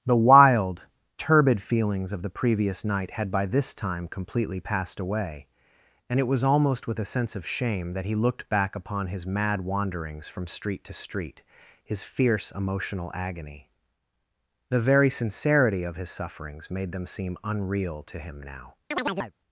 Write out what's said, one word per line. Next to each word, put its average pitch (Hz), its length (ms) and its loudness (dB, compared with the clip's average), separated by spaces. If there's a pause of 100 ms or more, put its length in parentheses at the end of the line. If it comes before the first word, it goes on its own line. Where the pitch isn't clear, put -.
The 123 120 4
wild, 117 720 8 (320)
turbid 135 420 6
feelings 101 500 0
of 90 120 -4
the 95 80 -4
previous 107 560 0
night 98 260 -2
had 104 180 -4
by 98 140 0
this 117 300 -2
time 87 340 -4
completely 95 500 -4
passed 95 400 -4
away, 92 480 -4 (640)
and 123 100 0
it 135 80 0
was 123 160 0
almost 139 460 2
with 110 100 -4
a 107 60 -2
sense 117 320 -4
of 90 100 -8
shame 95 460 -4
that 92 140 -4
he 107 80 -2
looked 113 340 0
back 98 260 0
upon 98 340 -6
his 87 180 -6
mad 104 340 0
wanderings 90 680 -4
from 90 200 -8
street - 380 -6
to 92 100 -12
street, - 480 -8 (420)
his 104 180 -4
fierce 117 480 0
emotional 95 600 -4
agony. 85 560 -8 (1000)
The 123 100 2
very 139 300 4
sincerity 120 760 2
of 85 120 -6
his 90 140 -6
sufferings 76 600 -10
made 95 220 -4
them 92 120 -6
seem 90 400 -4
unreal 95 600 -4
to - 140 -12
him 73 240 -12
now. 67 340 -16 (760)